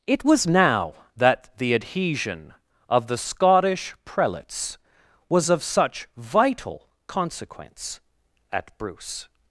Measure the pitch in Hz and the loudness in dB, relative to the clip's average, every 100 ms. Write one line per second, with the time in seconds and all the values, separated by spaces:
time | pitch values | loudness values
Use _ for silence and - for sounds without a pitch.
0 | - 277 277 302 170 180 175 110 82 - | 0 0 4 4 4 4 4 2 -2 -10
1 | _ - 123 123 - - 127 117 - 185 | _ 4 4 4 -6 -6 0 0 0 -4
2 | 180 143 110 85 73 - _ _ _ 123 | -2 -2 -6 -8 -14 -20 _ _ _ 0
3 | 117 123 - - 185 185 190 185 - - | 0 -6 -6 0 4 4 2 -4 -8 -16
4 | - - 135 87 - - - - _ _ | -8 -2 -2 -2 -12 -12 -10 -12 _ _
5 | _ _ _ 175 170 170 - - 139 - | _ _ _ 0 2 0 0 0 0 -2
6 | - - 117 160 269 254 101 76 _ _ | -16 -18 -2 2 2 -2 -10 -12 _ _
7 | - 190 170 - - - 76 - - - | -8 -6 -6 -8 -14 -16 -20 -16 -14 -14
8 | _ _ _ _ _ 98 - _ 107 - | _ _ _ _ _ -6 -6 _ -10 -10
9 | - - - _ _ | -14 -14 -16 _ _